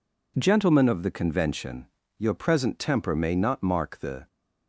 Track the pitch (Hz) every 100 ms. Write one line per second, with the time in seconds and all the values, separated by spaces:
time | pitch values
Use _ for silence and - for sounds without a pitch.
0 | _ _ _ 131 180 214 196 147 131 92
1 | 90 - 85 78 78 69 65 64 - _
2 | _ _ 107 101 - 160 123 - - 113
3 | - 78 82 90 107 135 92 87 76 -
4 | 71 65 69 _ _ _